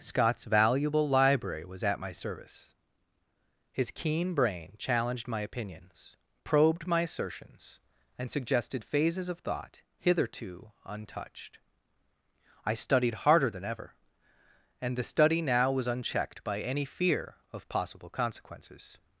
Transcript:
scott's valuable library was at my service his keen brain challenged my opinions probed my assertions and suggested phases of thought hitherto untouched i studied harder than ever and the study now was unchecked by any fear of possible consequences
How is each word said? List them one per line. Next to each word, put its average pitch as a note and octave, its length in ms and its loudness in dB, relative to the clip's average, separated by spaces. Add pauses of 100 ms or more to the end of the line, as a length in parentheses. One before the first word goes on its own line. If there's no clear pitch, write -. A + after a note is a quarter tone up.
scott's A#2 440 2
valuable C#3 640 4
library C3 580 4
was F#2 180 -6
at G2+ 160 2
my F#2+ 120 -6
service - 640 -10 (960)
his - 200 -2
keen E3 420 -2
brain F#2+ 460 0
challenged A#2+ 480 -2
my A2+ 140 -2
opinions F#2 760 -8 (260)
probed D#3+ 440 4
my E3+ 140 2
assertions - 800 -6 (380)
and - 140 -6
suggested B2 520 0
phases E3+ 460 0
of F3 80 -6
thought - 460 -6 (160)
hitherto A2 720 0 (160)
untouched - 720 -10 (1040)
i A2 80 0
studied B2 480 2
harder D3 300 4
than F#2 120 -8
ever A2+ 300 -8 (880)
and B2 160 -2
the B2 60 0
study D#3 360 4
now C3 320 2
was C3 160 0
unchecked A#2+ 560 -2
by G#2 180 -2
any C3+ 240 -2
fear D3+ 500 -2 (180)
of - 160 -10
possible - 400 -2
consequences - 880 -6 (240)